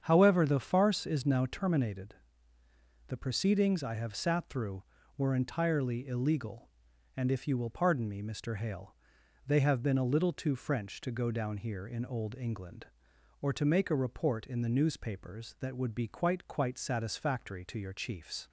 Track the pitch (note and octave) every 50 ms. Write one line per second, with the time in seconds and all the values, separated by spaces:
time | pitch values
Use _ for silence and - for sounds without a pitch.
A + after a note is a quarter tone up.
0 | - - E3 E3+ G3 G3+ F3+ F3+ D#3+ C#3 D3 C3+ - - - F3+ G3+ G#3+ G3 -
1 | - E3+ E3 C#3+ B2 C#3+ C3+ B2+ C3 B2+ - - G3 F#3 E3+ C#3+ B2 A2 G2 F#2
2 | F#2+ G#2+ - - _ _ _ _ _ _ _ _ _ _ _ _ _ _ _ _
3 | - - C3 - - C3 B2 - - G3 G#3 G3 G3+ G3 F#3+ E3 C3 A#2 A2+ A2
4 | A#2 A2+ G2+ - - F3 E3 F3 - _ - C3+ A2+ G2+ F#2+ F#2 - _ _ _
5 | _ _ _ - C#3 C3+ C3 B2+ B2+ B2+ - - E3+ E3+ D#3+ D3 C3+ B2 A#2+ A#2+
6 | C#3 C3+ B2 B2 B2+ D3 D#3+ C#3 A#2 G#2 G#2 A#2 - _ _ _ _ _ _ _
7 | _ _ _ C3+ B2+ B2+ C3+ B2+ - D3+ C3+ B2 A#2+ A2+ _ - F3 F3+ E3 B2+
8 | A2+ G#2 G2+ G2+ G2+ A2 A2 - - A#2 A2+ G2 A2+ A2+ G2 F2+ F#2+ - _ _
9 | _ _ _ _ _ _ _ _ _ - C#3+ D3 C3 D3 C#3 A#2+ A#2+ C#3+ C3+ C3+
10 | C3 B2 C3+ D#3 F3+ F3+ D#3 - - D3+ C#3 B2 - - C#3+ A#2 G2+ G2 - -
11 | - B2+ A#2+ A#2+ A#2+ A#2 A2 A#2 A2 G#2+ G#2 G2 F#2+ A#2 G#2 F#2 F#2+ A#2 B2 A#2
12 | B2 G#2 B2+ A#2 A2 G#2 G#2+ - B2+ A#2 A2+ G2 F#2 F2 - A2+ - - _ _
13 | _ _ _ _ _ _ _ _ - C#3 C3+ - D3+ C#3+ D#3+ F#3+ F#3+ - D#3+ C3+
14 | C3 B2 - - - D3+ A2+ A2 - - B2+ A#2+ A#2+ A#2 A#2 C3 D3+ D#3+ - -
15 | - A#2 G2+ - - E2 F#2 A2 A2+ - - _ - C3 C3 B2 B2+ A#2+ G#2+ A#2+
16 | A#2 G#2+ - - - E3+ F#3 F#3 - - - - C3 B2 B2+ - - - C3 A#2
17 | A2+ G#2+ - - - D3+ C3 B2 - - G2 F2+ F2+ - - A2+ G2 F#2+ F#2+ -
18 | - - G#2 E2+ D#2+ - - - - _